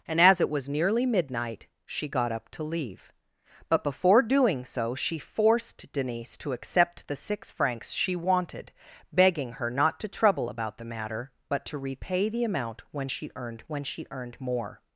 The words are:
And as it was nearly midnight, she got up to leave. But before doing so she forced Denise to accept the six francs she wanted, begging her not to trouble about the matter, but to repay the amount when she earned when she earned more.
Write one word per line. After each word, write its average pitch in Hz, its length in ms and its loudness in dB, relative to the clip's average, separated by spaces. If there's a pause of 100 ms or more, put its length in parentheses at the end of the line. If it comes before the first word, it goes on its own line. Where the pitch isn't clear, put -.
And 160 120 0
as 180 220 8
it 147 80 4
was 139 200 -2
nearly 190 360 0
midnight, 131 600 -2 (180)
she - 220 -6
got 123 240 0
up 113 180 -6
to - 140 -8
leave. 151 480 -6 (580)
But 160 140 2
before 185 380 4
doing 220 440 2
so 117 300 -2
she 160 220 -4
forced - 760 0
Denise 120 440 -2
to 143 160 -4
accept - 540 0
the 143 80 -4
six - 340 -2
francs 123 420 -2
she - 240 0
wanted, 175 560 -2 (420)
begging 156 400 4
her 120 180 -2
not 143 300 0
to 214 60 -6
trouble 160 420 2
about 113 280 -6
the 117 80 -12
matter, 113 460 -8 (160)
but 143 180 -2
to - 120 -4
repay 160 520 -2
the 233 140 -2
amount 131 480 -4
when 135 180 -4
she - 280 -6
earned 117 320 -8
when 147 160 -4
she - 260 -8
earned 123 300 -10
more. 120 420 -4 (140)